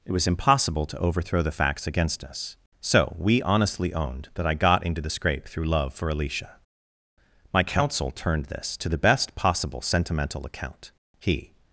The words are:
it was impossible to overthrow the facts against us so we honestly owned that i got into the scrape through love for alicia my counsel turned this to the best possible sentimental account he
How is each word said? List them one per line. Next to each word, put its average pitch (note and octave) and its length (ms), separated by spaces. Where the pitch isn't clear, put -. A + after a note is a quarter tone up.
it - 60
was F2+ 160
impossible F2 600
to - 100
overthrow F2 440
the D#2 100
facts C#2+ 340
against E2 380
us - 320
so - 400
we G#2+ 240
honestly F#2+ 500
owned C#2 400
that E2 140
i D#2+ 80
got F2 300
into E2+ 140
the D#2 120
scrape C#2+ 380
through D#2+ 180
love D#2 280
for E2 160
alicia D2 420
my F#2 100
counsel D2 460
turned D#2 360
this - 320
to - 120
the E2 80
best A2 380
possible D2 460
sentimental D2 640
account - 480
he - 320